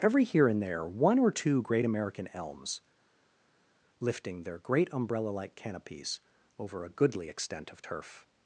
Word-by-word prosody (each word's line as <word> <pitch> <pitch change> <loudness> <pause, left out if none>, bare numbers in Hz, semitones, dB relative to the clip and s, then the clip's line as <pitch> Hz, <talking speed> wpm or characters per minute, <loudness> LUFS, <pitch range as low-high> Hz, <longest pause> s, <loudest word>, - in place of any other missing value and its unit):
Every 260 +6 +7
here 160 - +6
and 110 -3 +3
there 90 -5 -2
one 140 - +5
or 230 -5 +7
two 145 -8 +2
great 115 0 +2
American 105 -3 -1
elms, - - -6 1.2
lifting 100 -7 -3
their 85 0 -9
great 150 - +2
umbrella 115 -4 -1
like 95 -1 -6
canopies - - -7 0.4
over 100 -3 -8
a 85 - -9
goodly 95 - +1
extent - - -6
of - - -20
turf. - - -11
115 Hz, 155 wpm, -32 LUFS, 95-145 Hz, 1.2 s, Every